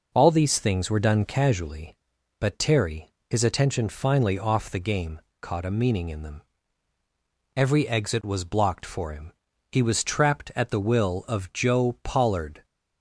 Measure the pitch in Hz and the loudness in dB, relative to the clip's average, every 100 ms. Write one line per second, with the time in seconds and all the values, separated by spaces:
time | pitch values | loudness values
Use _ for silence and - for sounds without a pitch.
0 | _ 120 151 160 147 - 110 92 92 107 | _ 4 6 6 2 0 0 0 0 2
1 | 110 107 98 135 139 95 80 73 80 _ | 4 2 2 2 2 0 -4 -10 -14 _
2 | _ _ _ _ 107 - - 151 87 80 | _ _ _ _ -4 -2 2 2 2 -4
3 | - _ _ 117 117 - 139 131 107 - | -14 _ _ 0 0 2 0 2 -4 -2
4 | 135 139 110 95 110 107 - 101 92 101 | 0 2 2 0 0 0 -2 -6 -2 -4
5 | 82 80 _ _ - 87 90 104 123 101 | -4 -12 _ _ -8 -6 -4 0 0 0
6 | 85 78 76 76 _ _ _ _ _ _ | -4 -8 -12 -14 _ _ _ _ _ _
7 | _ _ _ _ _ - 131 151 131 113 | _ _ _ _ _ -2 2 2 2 -2
8 | 101 117 107 98 87 104 101 87 - - | -2 -4 -2 -4 -2 0 0 0 -10 -8
9 | 80 73 78 _ _ _ _ 135 117 107 | -8 -8 -14 _ _ _ _ 0 2 0
10 | - - 147 147 - - 120 110 101 120 | -2 2 2 2 -6 -6 -2 -2 2 2
11 | 98 92 - 110 90 - 123 123 123 120 | 2 -2 -4 -6 -6 -2 0 2 0 -2
12 | - 139 117 92 76 73 _ _ _ _ | -4 2 2 0 -4 -12 _ _ _ _